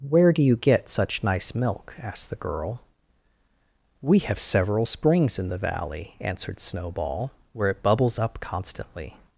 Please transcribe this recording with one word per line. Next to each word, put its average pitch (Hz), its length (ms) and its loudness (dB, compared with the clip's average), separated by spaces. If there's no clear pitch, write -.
"Where 170 260 6
do 160 80 2
you 131 140 6
get 117 340 2
such - 340 0
nice 95 300 0
milk?" 117 480 -4
asked - 300 -6
the - 60 -8
girl. 80 440 -6
"We 165 200 4
have - 180 -4
several 104 480 2
springs 156 540 2
in 92 100 -4
the 92 100 -6
Valley," 82 640 -8
answered - 380 -8
Snowball, 87 760 -6
"where 104 180 0
it 95 140 -4
bubbles 117 360 2
up 113 220 -4
constantly." - 760 -8